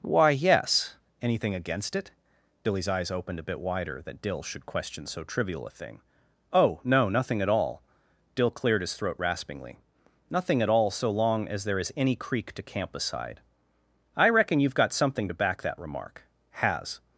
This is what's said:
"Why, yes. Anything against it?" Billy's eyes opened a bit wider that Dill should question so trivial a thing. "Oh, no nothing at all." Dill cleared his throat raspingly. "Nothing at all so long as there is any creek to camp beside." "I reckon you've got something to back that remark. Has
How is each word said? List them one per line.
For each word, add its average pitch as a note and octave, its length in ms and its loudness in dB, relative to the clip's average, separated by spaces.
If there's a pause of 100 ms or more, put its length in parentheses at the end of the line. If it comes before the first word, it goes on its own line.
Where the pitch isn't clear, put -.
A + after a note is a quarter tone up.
"Why, D#3 300 6
yes. D3 640 2 (260)
Anything A2+ 320 0
against F2 420 -4
it?" G3 160 -6 (520)
Billy's G2 240 0
eyes F#2 240 -2
opened F2+ 280 -6
a D#2 40 -10
bit D#2 160 -6
wider E2+ 440 -4
that - 180 -12
Dill F2 200 -4
should - 240 -12
question - 400 -6
so - 180 -8
trivial E2+ 440 -4
a - 40 -12
thing. A1+ 280 -14 (520)
"Oh, C#3+ 320 6
no B2+ 240 4
nothing A2 320 0
at G2 100 2
all." F2+ 340 0 (500)
Dill B2 160 4
cleared A2 320 2
his F2 140 -6
throat F#2 240 -4
raspingly. D2 580 -4 (500)
"Nothing E3 360 0
at G#2 60 2
all A2 200 4
so A2 220 -2
long A2 360 2
as G2+ 180 -6
there G2+ 120 0
is F#2 180 -2
any C3 200 2
creek - 380 -6
to - 100 -8
camp - 320 -6
beside." A#1+ 480 -8 (760)
"I F3+ 140 4
reckon G#3+ 320 4
you've C#3 180 2
got A2 140 4
something C3+ 340 0
to F2 60 -6
back F#2 300 -2
that E2+ 140 -4
remark. C#2+ 460 -12 (280)
Has - 500 -4 (160)